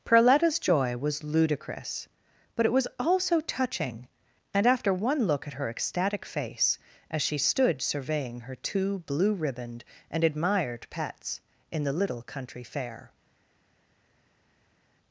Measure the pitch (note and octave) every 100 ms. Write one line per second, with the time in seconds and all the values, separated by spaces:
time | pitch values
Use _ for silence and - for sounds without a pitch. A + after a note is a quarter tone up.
0 | - A#3 A#3 C#4+ E4 - - D3+ B2+ A#2+
1 | C#3+ D3 D3+ D#3 D#3+ D3 - A#2+ A#2+ -
2 | - _ _ _ _ - A#3 B3 B3+ -
3 | D4 F#4 - E4 - - B3+ - C3+ G#2+
4 | B2 _ _ _ _ G3 A3 B3+ G#3 F#3
5 | A3 D4+ G3+ C#3+ - B2 B2+ A#2+ - F3+
6 | F#3+ G3+ - D3+ A#2+ A2+ - - - -
7 | _ D#3 - D3 - - B3 C#3 - C#3+
8 | C3 D#3 B2+ A#2+ A#2 C3 - G3 F#3+ G3
9 | - C#3+ G#3 G3 D#3 B2 A#2+ A#2+ - -
10 | _ D#3+ E3 D3 E3+ G3+ C3 A#2+ - E3
11 | C#3+ - - - _ _ _ D#3 C#3+ D3
12 | G3 A#2+ - C#3 B2+ - A#2+ C#3+ B2 A2+
13 | A#2 _ _ _ _ _ _ _ _ _
14 | _ _ _ _ _ _ _ _ _ _
15 | _